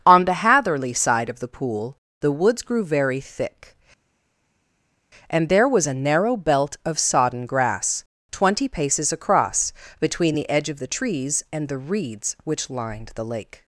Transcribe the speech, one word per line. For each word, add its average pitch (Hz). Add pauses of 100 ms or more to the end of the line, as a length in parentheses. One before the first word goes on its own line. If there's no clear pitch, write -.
On 180
the 180
Hatherley 190
side 117
of -
the 123
pool 117 (260)
the 147
woods 190
grew 233
very 139
thick, - (1500)
and 165
there 202
was 220
a 135
narrow 185
belt 143
of 160
sodden 123
grass 120 (260)
twenty 202
paces 147
across 156 (260)
between 156
the 147
edge 151
of 139
the 127
trees 147
and 151
the 139
reeds 135
which -
lined 113
the 113
lake. 113 (140)